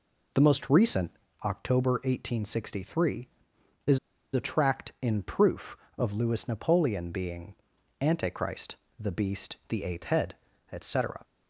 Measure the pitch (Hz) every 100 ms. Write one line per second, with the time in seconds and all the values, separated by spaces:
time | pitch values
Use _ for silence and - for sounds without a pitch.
0 | _ _ _ - 147 135 - 147 226 -
1 | 87 _ _ _ 104 98 - 127 127 127
2 | 131 131 - 120 104 - - 101 92 -
3 | 165 104 123 _ _ _ _ _ - 135
4 | _ _ _ 127 - - 139 127 - _
5 | 120 107 - - 202 - - - _ -
6 | 120 101 117 127 - 110 - 175 147 98
7 | 85 92 90 87 87 - _ _ _ _
8 | 143 165 87 - 90 - - - _ -
9 | 104 90 98 98 - - _ 113 90 87
10 | - 160 95 - _ _ _ 90 - 135
11 | 113 - - _